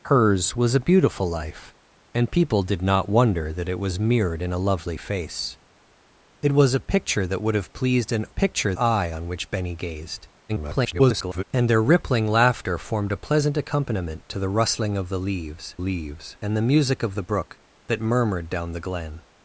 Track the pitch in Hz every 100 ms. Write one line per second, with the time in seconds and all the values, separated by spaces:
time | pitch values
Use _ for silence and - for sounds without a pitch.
0 | - 135 107 98 90 117 120 131 127 185
1 | 131 - 90 82 78 - - _ _ _
2 | _ 120 120 175 165 104 92 92 95 98
3 | - 110 117 87 78 82 85 92 98 90
4 | 110 120 92 82 90 90 95 95 87 80
5 | - 98 78 - - - _ _ _ _
6 | _ _ _ _ 147 143 135 127 - 196
7 | - 107 92 92 107 104 92 - 131 127
8 | 113 113 107 - 196 - 101 90 120 110
9 | 85 82 87 87 - 98 90 82 87 78
10 | 82 - - _ - 107 76 135 123 -
11 | 131 113 92 90 - 131 120 110 113 175
12 | - 123 107 110 123 123 - 85 - 110
13 | 101 98 - 151 147 147 - 147 139 101
14 | 85 80 - 98 95 104 113 - 107 101
15 | 90 92 95 95 78 76 - - 92 90
16 | 76 76 - - 104 107 113 147 131 131
17 | 110 98 90 104 - - _ _ - 113
18 | 110 123 117 90 85 90 85 85 87 90
19 | 80 80 _ _